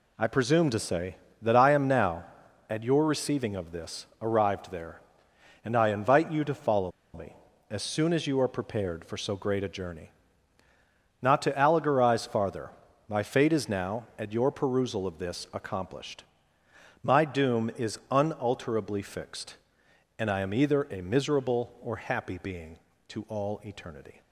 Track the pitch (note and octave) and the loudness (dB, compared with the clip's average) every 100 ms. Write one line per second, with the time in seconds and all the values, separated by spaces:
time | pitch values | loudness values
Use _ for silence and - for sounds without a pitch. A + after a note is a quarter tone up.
0 | _ - A2+ C#3 A#2 D#3+ D#3+ A2 - F2 | _ -2 0 2 4 4 4 0 -2 -2
1 | F#2 - _ _ A2 A#2+ C3+ D3 C3+ C3 | -4 -10 _ _ 4 8 8 6 4 4
2 | G2 E2+ E2+ - - _ - A2 A#2 C#3 | 2 0 -12 -20 -20 _ -8 -6 2 2
3 | D#3 C#3+ - D3 A#2 G2 E2 E2+ D#2+ - | 4 0 -2 -2 -2 -4 -6 -10 -10 -14
4 | - _ A2+ A2+ G2+ G2 - F2+ E2 E2 | -16 _ 0 4 4 0 -6 -10 -10 -16
5 | _ _ _ _ - - G#2+ A#2 A2 G#2 | _ _ _ _ -20 -14 -2 2 4 2
6 | G2+ C#3+ E3+ D3+ C#3+ C3 - G#2 F2+ - | 4 4 4 -2 -4 -2 0 0 0 -8
7 | _ E2+ E2+ - _ _ _ G#2 - - | _ -16 -16 -18 _ _ _ -8 -6 -2
8 | D#3+ E3 D3 C3+ B2+ - - A2+ F#2+ E2 | 0 0 0 0 0 -2 -4 -4 -4 -6
9 | - G#2 - G2 G#2 G2 F#2+ F#2+ F2+ D#2+ | -10 -8 -6 -4 -2 -2 -2 -6 -10 -10
10 | F2 _ _ _ _ _ _ _ _ _ | -18 _ _ _ _ _ _ _ _ _
11 | _ _ B2+ D3 D#3 C#3 C#3+ E3 D3 C3+ | _ _ 2 4 2 2 4 4 2 4
12 | A#2+ A#2 - A2+ G2 D#2+ C2+ - _ _ | 4 4 0 -2 -2 -4 -14 -18 _ _
13 | - G#2 G#2 C3+ D3+ D#3+ A2+ F#2+ F#2 A2+ | -6 -4 0 2 4 2 0 -4 -2 -6
14 | A2 - G#2+ A2 C3+ - C#3 B2+ B2 A2 | -10 -10 -4 0 0 0 0 0 0 -2
15 | F#2 D#2+ F2+ E2+ - G2+ - G2 F#2 C#2 | -6 -6 -8 -8 -10 -12 -6 -8 -8 -12
16 | - - _ _ _ _ _ - - _ | -14 -18 _ _ _ _ _ -20 -20 _
17 | - C3+ D#3 C3 C3+ A#2 A2+ - A2+ - | 2 4 4 2 2 2 -2 -4 -6 -6
18 | - C3 D#3+ D#3+ B2 C3 - A2 G2+ G2+ | 0 2 2 0 -2 -2 -2 -4 -2 -6
19 | G2+ F2+ D2+ - - - _ _ _ _ | -6 -10 -10 -14 -16 -18 _ _ _ _
20 | _ - A2 F#2+ F#2+ G#2+ C#3+ C#3+ - F#2+ | _ -6 -2 0 0 0 2 2 -2 -8
21 | F2+ C3 C3+ C#3+ B2+ A#2+ A#2+ - B2 A2 | 0 0 2 0 0 -2 -4 -10 -8 -8
22 | - A#2+ - F2+ G2 F2+ D#2+ E2 _ _ | -4 -6 -4 -8 -8 -10 -14 -20 _ _
23 | _ A2 - G#2+ G2+ G#2 G#2+ - F2 C#2+ | _ -12 -8 -6 -6 -8 -12 -16 -16 -18
24 | - - _ | -20 -20 _